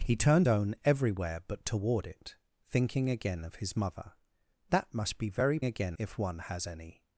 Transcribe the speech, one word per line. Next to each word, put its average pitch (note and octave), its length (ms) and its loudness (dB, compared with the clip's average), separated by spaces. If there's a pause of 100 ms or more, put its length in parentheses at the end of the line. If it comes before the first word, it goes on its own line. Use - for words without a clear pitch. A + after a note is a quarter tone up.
He A#2+ 120 4
turned D3+ 320 6
own G#2 360 2
everywhere F#2+ 600 2
but - 200 -8
toward A2 400 0
it, - 300 -16 (300)
thinking C3 440 0
again F#2+ 340 -2
of E2 120 -12
his - 200 -8
mother. - 380 -4 (560)
"That - 240 0
must G#2+ 240 -4
be A2 100 -2
very C#3 360 0
again, G2 340 -4
if - 220 -6
one F#2 200 -2
has F2 280 -8
any." E2 380 -14 (120)